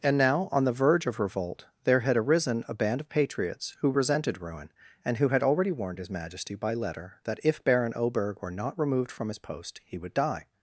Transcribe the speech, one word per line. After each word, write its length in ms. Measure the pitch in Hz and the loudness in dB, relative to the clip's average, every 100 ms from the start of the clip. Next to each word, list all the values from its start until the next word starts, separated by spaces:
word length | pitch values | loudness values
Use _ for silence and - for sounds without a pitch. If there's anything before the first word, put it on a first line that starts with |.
And 140 | 143 139 | 2 4
now, 320 | 131 151 190 | 4 2 2
on 120 | - | 2
the 80 | 135 | 2
verge 340 | 120 135 170 | 4 4 4
of 140 | 131 110 | 0 -2
revolt, 480 | 101 98 90 - - _ | -2 -2 -4 -8 -16 _
there 160 | - 127 | 2 4
had 160 | 117 120 | 4 2
arisen 460 | 117 165 135 117 - | 4 2 2 -2 -4
a 60 | |
band 280 | 113 107 131 | -2 0 0
of 80 | 151 | -2
patriots 680 | 151 143 - 87 - - - | 0 0 0 -4 -4 -12 -2
who 120 | 139 | 2
resented 500 | 139 131 147 151 87 | 2 2 0 0 -6
ruin, 300 | 85 80 76 _ - _ | -10 -10 -14 _ -20 _
and 120 | - 113 | -4 0
who 120 | 139 | 2
had 140 | 131 | 4
already 280 | 123 151 196 | 4 2 0
warned 280 | 143 95 90 | -2 -6 -6
his 100 | 92 | -6
Majesty 460 | 92 82 90 - | -6 -6 -10 -10
by 180 | 101 110 | -6 -4
letter 460 | 117 101 82 92 - | -2 -4 -6 -12 -10
that 160 | - 107 | -8 0
if 200 | 151 151 | 0 2
Baron 300 | - 123 117 | 4 4 2
Oberg 460 | 117 120 120 101 101 | 0 0 0 -2 -4
were 100 | 92 | -8
not 260 | 90 120 180 | -6 -6 -2
removed 340 | 147 131 123 | 0 0 -2
from 180 | - 110 | -4 -6
his 120 | 107 | -6
post 420 | - 78 - - | -10 -10 -10 -16
he 120 | _ 90 | _ -10
would 160 | 90 | -4
die. 320 | - 147 90 - _ | -2 -2 -4 -10 _